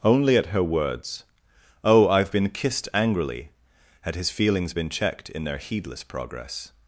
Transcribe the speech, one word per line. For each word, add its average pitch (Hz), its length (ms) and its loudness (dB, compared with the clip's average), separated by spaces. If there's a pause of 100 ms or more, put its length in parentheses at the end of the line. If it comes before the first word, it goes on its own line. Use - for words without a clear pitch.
Only 131 320 4
at 104 120 2
her 95 160 0
words, 76 600 -4 (580)
"Oh, 107 260 8
I've 98 220 2
been 98 180 0
kissed - 420 -4
angrily," 85 600 -2 (500)
had 82 140 -6
his 87 160 -4
feelings 98 420 0
been 82 180 -4
checked - 400 -4
in 80 140 -8
their 71 140 -4
heedless 87 480 -8
progress. 60 680 -12 (160)